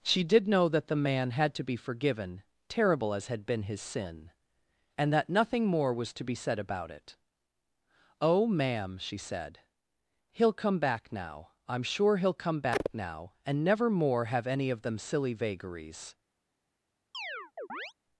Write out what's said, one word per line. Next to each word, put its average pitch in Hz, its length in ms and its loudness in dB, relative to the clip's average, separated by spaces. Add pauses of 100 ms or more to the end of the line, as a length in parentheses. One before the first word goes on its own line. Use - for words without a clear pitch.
She - 200 2
did 190 240 4
know 185 200 6
that 156 200 2
the 156 80 0
man 135 360 2
had 147 240 2
to 151 80 -6
be 131 120 -2
forgiven, 113 680 -2 (240)
terrible 151 460 2
as 101 140 -4
had 110 180 -6
been 113 180 0
his 101 180 -6
sin, 85 500 -8 (680)
and 147 160 2
that 151 160 2
nothing 220 380 2
more 151 260 2
was 117 200 -2
to - 100 -10
be 123 100 -2
said 117 240 -2
about 92 320 -4
it. 76 260 -16 (1040)
"Oh, 180 280 4
ma'am," 120 500 0
she 101 200 -8
said, 82 420 -8 (720)
"he'll 226 220 4
come 196 260 0
back 131 320 0
now! 82 400 -8 (160)
I'm 123 160 -2
sure 208 340 4
he'll 180 160 2
come 160 280 -2
back - 320 0
now, 87 400 -8 (120)
and 143 180 0
never 214 280 2
more 139 340 2
have 117 220 0
any 135 240 0
of 113 100 -4
them 113 160 -2
silly 131 380 -2
vagaries." 90 800 -6 (2000)